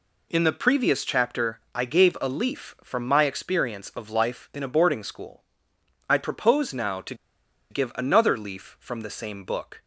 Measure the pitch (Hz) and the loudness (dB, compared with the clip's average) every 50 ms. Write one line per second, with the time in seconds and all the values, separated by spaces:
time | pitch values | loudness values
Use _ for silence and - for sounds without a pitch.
0 | _ _ _ _ _ _ - 165 170 165 - - - 247 277 269 247 185 139 - | _ _ _ _ _ _ 0 2 2 2 0 4 2 2 4 4 2 2 0 0
1 | - - - 131 123 - - 127 120 113 113 - _ _ _ 120 127 120 139 175 | -2 0 0 0 0 0 -2 -2 -2 -2 -4 -8 _ _ _ -4 -4 0 4 4
2 | 190 180 - - - 131 131 160 240 254 - - - - - _ _ - - 123 | 4 4 4 0 -4 -4 -2 -2 -2 -4 -4 -6 -12 -18 -18 _ _ -6 -4 -4
3 | 120 123 139 147 151 139 - - - - 185 175 143 120 107 98 98 - _ 120 | 0 2 4 4 4 2 0 -6 -6 -2 0 0 0 -2 -4 -10 -12 -10 _ -12
4 | 110 107 107 110 113 120 123 - - _ - 143 143 127 123 156 175 175 147 113 | -10 -2 2 2 2 2 0 -8 -18 _ -8 -8 -8 0 2 4 4 4 2 -2
5 | 104 - - - 95 - - - _ _ _ _ _ _ _ _ _ _ _ _ | -6 -12 -12 -12 -14 -14 -14 -20 _ _ _ _ _ _ _ _ _ _ _ _
6 | _ - 139 147 - - 135 - - 214 269 294 285 - - 127 113 101 95 95 | _ 0 0 0 0 -4 -8 2 4 4 4 4 0 -2 -4 -4 -4 -2 -4 -4
7 | 95 - - - _ _ _ _ _ _ _ _ _ _ - - 135 120 - - | -8 -10 -12 -12 _ _ _ _ _ _ _ _ _ _ -2 -2 -2 -2 -2 -4
8 | 127 135 165 214 220 185 135 113 107 101 95 92 - - - _ _ - 123 113 | -2 4 4 4 4 4 0 -2 -6 -10 -10 -12 -14 -18 -20 _ _ -10 -8 -8
9 | 107 104 - - 113 107 104 98 95 95 107 90 76 _ - - _ | -6 -8 -8 -8 -8 -8 -8 -10 -6 -4 -4 -4 -4 _ -18 -20 _